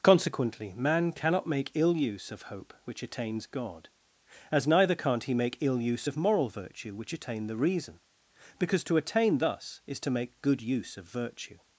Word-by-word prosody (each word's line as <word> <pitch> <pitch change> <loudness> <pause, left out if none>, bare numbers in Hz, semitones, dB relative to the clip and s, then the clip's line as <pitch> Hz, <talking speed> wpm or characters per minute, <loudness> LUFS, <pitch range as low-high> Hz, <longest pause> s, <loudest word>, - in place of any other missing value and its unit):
Consequently 120 - +5
man 160 +7 +2
cannot 160 +4 +1
make 140 -4 -1
ill 165 +2 +4
use 115 - -2
of - - -11
hope - - -13
which - - -9
attains 110 -2 -5
God, 110 - -8 0.6
as 145 -2 +3
neither 180 +3 +7
can't 125 -8 0
he 130 - -1
make 120 0 0
ill 135 -4 +2
use 120 +4 -1
of 145 - -2
moral 160 - +3
virtue 105 +2 -11
which 115 +6 -8
attain 110 -8 -6
the 110 0 -6
reason, 150 - 0 0.6
because 180 0 +1
to 165 - +3
attain 220 +8 +3
thus 160 - -2
is 140 - -7
to 145 - -3
make 125 0 -3
good 140 -3 +2
use 120 -1 -3
of 100 -3 -14
virtue. 120 +4 -8
130 Hz, 185 wpm, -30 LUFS, 115-160 Hz, 0.6 s, neither